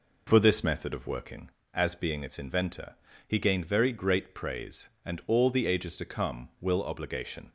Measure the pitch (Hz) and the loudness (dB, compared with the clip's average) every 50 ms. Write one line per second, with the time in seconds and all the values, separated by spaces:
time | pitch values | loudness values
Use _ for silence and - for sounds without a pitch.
0 | _ _ _ _ _ - 110 110 98 110 101 - - 85 76 - - 71 73 65 | _ _ _ _ _ 6 6 8 8 8 6 6 2 2 -2 -2 -4 -6 -6 -6
1 | - 67 67 64 - - - 55 - - _ _ _ _ _ - 90 87 - - | -4 -6 -6 -6 -6 -10 -14 -14 -14 -18 _ _ _ _ _ 0 0 0 0 -2
2 | 87 80 78 73 71 69 - - 71 67 90 90 92 87 - - - - - _ | -2 -2 -2 -2 -6 -8 -8 -8 -8 -4 -2 -2 -2 -2 -4 -8 -12 -14 -16 _
3 | _ _ - - _ _ 113 101 92 101 95 92 85 82 101 107 120 131 120 101 | _ _ -20 -20 _ _ -2 0 2 2 2 2 0 0 2 2 2 2 0 -2
4 | 92 95 92 95 - - _ - - 73 65 62 55 50 - - - - _ _ | 2 2 2 2 0 -4 _ -8 -6 -6 -6 -6 -8 -10 -10 -12 -12 -14 _ _
5 | _ 87 87 85 - - 113 120 123 131 123 131 110 85 92 90 85 85 - - | _ -8 -8 -6 -2 0 2 4 4 4 2 2 2 2 0 0 -2 -6 -8 -8
6 | 87 - - 110 101 80 - 60 64 - _ _ 92 92 90 95 71 76 76 - | -10 -8 -4 -2 -2 -2 -4 -8 -12 -16 _ _ -2 0 0 0 0 -4 -4 -6
7 | 78 71 73 65 62 - - - - - | -6 -6 -6 -8 -6 -8 -12 -14 -14 -16